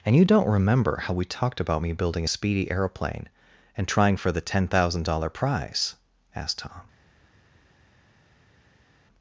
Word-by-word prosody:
"And 105 Hz, +4 st, +4 dB
you 180 Hz, +5 st, +9 dB
don't 215 Hz, +2 st, +5 dB
remember 105 Hz, +4 st, +2 dB
how -, -, -3 dB
we 90 Hz, 0 st, -2 dB
talked 125 Hz, +5 st, -3 dB
about 80 Hz, -3 st, -1 dB
me 85 Hz, 0 st, -3 dB
building 85 Hz, -1 st, -2 dB
a -, -, +1 dB
speedy 100 Hz, +2 st, -1 dB
aeroplane 95 Hz, +1 st, -4 dB, 0.5 s
and 95 Hz, -, -4 dB
trying 100 Hz, -2 st, +4 dB
for 90 Hz, 0 st, -1 dB
the 85 Hz, -1 st, -4 dB
ten 95 Hz, -2 st, -1 dB
thousand 90 Hz, -3 st, +1 dB
dollar 80 Hz, 0 st, -2 dB
prize?" -, -, -2 dB, 0.4 s
asked -, -, -4 dB
Tom. -, -, -14 dB
95 Hz, 150 wpm, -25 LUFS, 85-105 Hz, 0.5 s, you